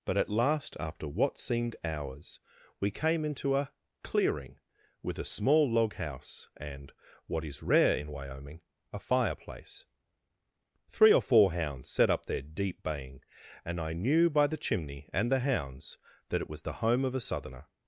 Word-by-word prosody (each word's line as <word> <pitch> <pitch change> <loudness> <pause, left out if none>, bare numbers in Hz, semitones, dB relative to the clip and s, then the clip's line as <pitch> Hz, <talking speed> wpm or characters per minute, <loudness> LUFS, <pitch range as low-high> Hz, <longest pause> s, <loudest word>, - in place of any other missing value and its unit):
But - - 0
at - - +2
last, 135 +8 +1
after 80 -2 -5
what 70 - 0
seemed 120 -1 -1
hours, 75 -3 -6 0.4
we 100 +1 0
came 160 +7 +1
into 140 -2 0
a 140 0 0 0.3
"clearing" 70 -3 0 0.5
with - - -4
a - - -2
small 145 +4 +4
log 115 -2 +2
house 70 -4 -7
and, 70 -1 -9 0.4
what 80 0 -2
is 70 -2 -8
rare - - +5
in 75 +1 -6
Wyoming, 70 +2 -9 0.3
a 105 - -6
fireplace. 130 - -2 1.0
Three 435 0 +8
or - - +5
four 105 -8 +6
hounds 75 -6 -4
set - - +4
up - - +1
their - - -2
deep 90 +7 -5
baying, 65 -4 -6 0.4
and 85 0 -4
I 80 0 -3
knew 145 - +4
by 145 -1 +4
the 155 +2 -3
chimney 75 - -3
and 110 +7 +1
the 135 -1 +3
hounds 70 - -2 0.3
that - - 0
it - - -6
was 75 0 -8
the - - -6
home 120 +3 +2
of 130 0 -1
a 130 - 0
Southerner. 65 - -4
90 Hz, 170 wpm, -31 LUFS, -, 1.0 s, Three